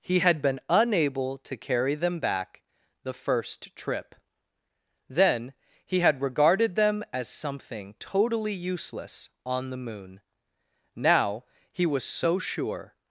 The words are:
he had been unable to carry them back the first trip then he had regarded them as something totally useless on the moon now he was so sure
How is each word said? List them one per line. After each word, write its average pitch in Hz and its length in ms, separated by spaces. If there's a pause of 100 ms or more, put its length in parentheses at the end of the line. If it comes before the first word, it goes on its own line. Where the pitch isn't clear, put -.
he 180 180
had 170 220
been 135 260
unable 151 680
to - 180
carry 131 400
them 175 240
back 98 440 (400)
the 131 100
first - 640
trip - 400 (920)
then 135 460 (320)
he 185 140
had 151 220
regarded 165 540
them 208 280 (100)
as 123 160
something 117 720
totally 214 540
useless 175 760 (160)
on 127 240
the 127 80
moon 101 440 (720)
now 123 480 (280)
he 180 140
was 143 180
so 175 360
sure 104 560 (160)